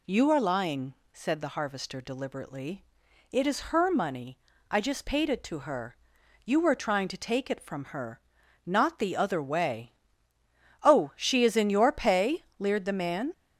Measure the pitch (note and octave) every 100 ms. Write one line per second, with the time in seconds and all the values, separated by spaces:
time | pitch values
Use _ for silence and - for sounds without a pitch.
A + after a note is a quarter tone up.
0 | - G3 C#4+ D4+ G3 F#3 F3+ C#3 C3+ -
1 | _ - - D#3 D3 - D3 C#3 - C3+
2 | B2+ C3 C3+ C3+ - C3+ C#3 G3 _ _
3 | _ _ _ B3 C#4 C#4 - D#4+ F#4 D#4
4 | D#3+ B2+ B2 - _ _ _ G#3+ A3+ C#4+
5 | - C#4+ D#4 B3 - D#3 C#3 C3 A#2 _
6 | _ _ _ _ - D4+ E4+ C4 - G3+
7 | F#3+ F#3 - A#3+ - - - D3 C3+ C3
8 | A#2+ A2+ _ _ _ _ - G3+ D4 -
9 | G3+ E3 G3 F3 C#3 D#3+ E3 A2+ A#2 _
10 | _ _ _ _ _ _ _ _ C#4 C4+
11 | C#3+ - - B3 A#3+ A3 G#3 G3+ B3 D4
12 | A#3 F#3 G#3+ E4+ _ _ G3+ G#3 F#3+ G3
13 | F3 F3 C#4 - _